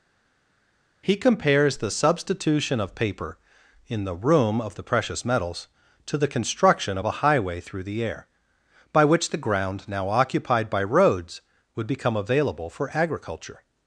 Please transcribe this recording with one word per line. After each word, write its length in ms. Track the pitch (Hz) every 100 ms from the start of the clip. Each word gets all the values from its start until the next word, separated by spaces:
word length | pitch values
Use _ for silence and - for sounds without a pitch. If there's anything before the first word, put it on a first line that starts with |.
| _ _ _ _ _ _ _ _ _ _
He 120 | - 196
compares 600 | 262 214 147 143 147 -
the 140 | 104
substitution 880 | - 147 170 - 190 160 151 - 120
of 140 | 98
paper 420 | - 110 92 80 - _ _ _ _ _
in 180 | 110
the 100 | 98
room 440 | 85 120 165 110 110
of 160 | 107
the 80 | -
precious 400 | - 117 - 85
metals 460 | 120 123 87 85 - _ _ _ -
to 100 | 151
the 100 | 139
construction 720 | 131 104 - 190 - - 95
of 80 |
a 160 | 101 -
highway 400 | 147 147 92 87
through 240 | - 98
the 220 | 95 107
air, 240 | 113 73 - _ _ _ _ _ _
by 100 | 156
which 280 | 147 165 -
the 60 | 170
ground 460 | 120 98 95 98 -
now 200 | 98 95
occupied 600 | 113 131 165 - 117 107
by 100 | 101
roads 600 | 98 147 190 95 85 - _ _ _
would 140 | - 110
become 260 | 135 127
available 540 | 107 101 135 135 85 82
for 200 | - 135 151
agriculture. 680 | 165 120 - 82 - - _ _